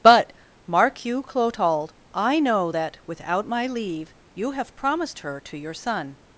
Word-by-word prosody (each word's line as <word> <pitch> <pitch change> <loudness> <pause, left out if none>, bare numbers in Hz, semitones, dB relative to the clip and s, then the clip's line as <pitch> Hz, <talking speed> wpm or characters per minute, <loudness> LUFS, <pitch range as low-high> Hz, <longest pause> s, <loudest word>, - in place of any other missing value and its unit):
But, 230 -1 +11 0.3
mark 180 +10 +4
you, 245 +3 -1
Clotald, 205 - +1 0.2
I 245 +10 +3
know 210 - +3
that, 160 -2 -3
without 170 +5 -2
my 240 +1 0
leave, 190 -11 -5 0.2
you 225 +10 -3
have 265 -3 -6
promised 295 +3 -1
her 140 -1 -8
to 155 - -12
your 155 +2 -8
son." 160 - -4
205 Hz, 160 wpm, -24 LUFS, 160-245 Hz, 0.3 s, But